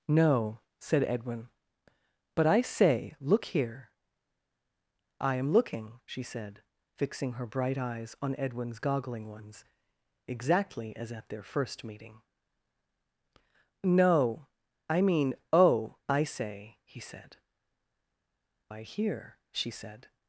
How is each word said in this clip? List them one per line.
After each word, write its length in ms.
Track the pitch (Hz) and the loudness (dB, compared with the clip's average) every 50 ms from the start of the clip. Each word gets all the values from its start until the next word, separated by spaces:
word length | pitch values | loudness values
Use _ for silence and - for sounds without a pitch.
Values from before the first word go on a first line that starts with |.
| _ | _
"No," 520 | - 147 156 165 156 139 120 110 107 110 - _ _ _ _ | 4 4 6 6 6 6 4 2 -2 -6 -10 _ _ _ _
said 240 | - - - 143 131 | -2 0 2 2 2
Edwin, 460 | - 123 120 117 123 117 117 113 - _ _ _ _ _ _ _ _ _ _ _ _ _ _ _ _ _ | 2 0 -4 -2 -6 -6 -6 -8 -14 _ _ _ _ _ _ _ _ _ _ _ _ _ _ _ _ _
"but 120 | - 156 | 2 4
I 140 | 156 175 233 | 6 4 4
say, 540 | 247 - - - 208 160 127 107 98 107 - _ | 2 0 4 6 6 6 6 4 -2 -8 -12 _
look 260 | 139 139 185 233 - | 2 2 2 2 2
here," 460 | - - 160 127 113 117 135 - _ _ _ _ _ _ _ _ _ _ _ _ _ _ _ _ _ _ _ _ _ _ _ _ _ _ _ | -2 0 0 0 0 -4 -14 -18 _ _ _ _ _ _ _ _ _ _ _ _ _ _ _ _ _ _ _ _ _ _ _ _ _ _ _
"I 160 | 131 135 131 | -2 -2 0
am 160 | 127 135 143 | 0 0 4
looking," 480 | 165 247 247 - - 113 110 110 117 123 _ | 4 4 4 2 -6 -10 -10 -12 -16 -20 _
she 180 | - - 131 120 | -12 -10 -10 -8
said, 400 | - - 120 107 104 101 - _ _ _ _ _ _ _ | -8 -8 -8 -8 -8 -12 -16 _ _ _ _ _ _ _
fixing 380 | - 143 139 - - 143 127 117 | -4 -4 -4 -2 -6 -6 -6 -4
her 120 | 123 123 | -6 -10
bright 320 | 110 - 135 127 131 135 | -4 -2 -2 -2 0 -2
eyes 380 | 135 127 123 117 113 113 113 - _ | -2 -4 -4 -6 -8 -10 -12 -8 _
on 140 | - 135 135 | -4 -4 -2
Edwin's 440 | 135 135 131 120 120 120 120 113 - | -2 -4 -4 -4 -6 -6 -6 -8 -4
goggling 480 | - 143 139 139 127 131 120 113 110 | -2 -2 -2 -2 -2 -6 -8 -8 -10
ones, 360 | 107 107 110 104 104 110 - - _ _ _ _ _ _ _ _ _ _ _ _ | -12 -14 -14 -16 -18 -18 -20 -20 _ _ _ _ _ _ _ _ _ _ _ _
exactly 680 | - 123 113 117 135 170 196 196 - - 127 113 110 - | -10 -8 -4 0 2 2 2 2 -2 -8 -10 -10 -10 -10
as 160 | - 117 113 | -10 -10 -8
at 180 | 120 113 - _ | -10 -12 -10 _
their 140 | - 110 101 | -12 -12 -12
first 400 | - - 143 135 - - - - | -4 -2 -2 -2 -2 -6 -12 -12
meeting. 400 | 113 104 107 110 113 110 113 _ _ _ _ _ _ _ _ _ _ _ _ _ _ _ _ _ _ _ _ _ _ _ _ _ _ _ _ _ _ _ _ - | -14 -14 -14 -18 -20 -20 -20 _ _ _ _ _ _ _ _ _ _ _ _ _ _ _ _ _ _ _ _ _ _ _ _ _ _ _ _ _ _ _ _ 0
"No, 640 | 185 180 185 185 185 175 151 131 117 113 - - _ _ _ _ _ _ _ _ - | 4 6 6 6 6 6 4 4 2 0 -6 -12 _ _ _ _ _ _ _ _ -2
I 120 | 156 175 | 0 2
mean, 340 | 196 196 175 156 143 135 - _ _ _ | 4 4 4 2 2 0 -2 _ _ _
oh, 440 | - 170 185 170 123 110 110 113 - _ _ | 6 6 8 6 6 2 -2 -6 -12 _ _
I 160 | - 139 143 151 | -2 0 0 0
say," 540 | 147 - - 120 107 104 101 104 110 - _ _ | -2 -4 -8 -8 -8 -8 -12 -16 -18 -20 _ _
he 160 | _ - 120 | _ -18 -16
said. 360 | - - - 101 - - - _ _ _ _ _ _ _ _ _ _ _ _ _ _ _ _ _ _ _ _ _ _ _ _ _ _ | -16 -14 -16 -18 -18 -20 -20 _ _ _ _ _ _ _ _ _ _ _ _ _ _ _ _ _ _ _ _ _ _ _ _ _ _
"I 160 | _ 110 110 113 | _ -16 -14 -14
hear," 540 | - - - 220 214 143 107 - - - _ _ _ | -10 -4 -2 -2 -2 -2 -4 -8 -16 -20 _ _ _
she 200 | - - - 120 | -8 -6 -6 -6
said. 380 | - - - 107 107 117 - - _ _ _ | -6 -8 -12 -14 -14 -16 -20 -20 _ _ _